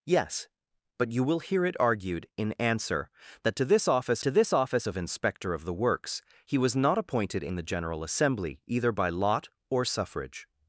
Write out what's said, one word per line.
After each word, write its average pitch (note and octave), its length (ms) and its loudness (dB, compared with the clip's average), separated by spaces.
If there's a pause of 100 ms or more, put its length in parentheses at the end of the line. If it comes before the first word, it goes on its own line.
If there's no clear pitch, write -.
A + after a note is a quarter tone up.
Yes; D#3 420 0 (500)
but A#2+ 140 0
you A#2+ 120 2
will D#3+ 160 2
hear F#3 260 0
it F3+ 140 -2
argued F#2+ 480 0 (100)
in G#2+ 220 -2
answer, A2 500 0 (340)
that A2 120 2
to C3 100 2
this G3+ 220 4
office B2+ 360 2
to C#3 100 0
this G#3 220 4
office C3 340 0
of F#2 100 -4
inspector F#2 560 -4
of D#2 120 -6
the F2 80 -4
works G2+ 480 -2 (240)
he C#3 140 0
was B2+ 180 2
not D3 220 2
appointed G#2 440 -2
in F#2 120 -4
the F2 80 -4
general E2 400 -4
assembly G2 640 -2
either A#2+ 260 0
by F#2+ 160 0
lot G2+ 400 0 (220)
or B2+ 140 2
suffrage. - 600 -6 (220)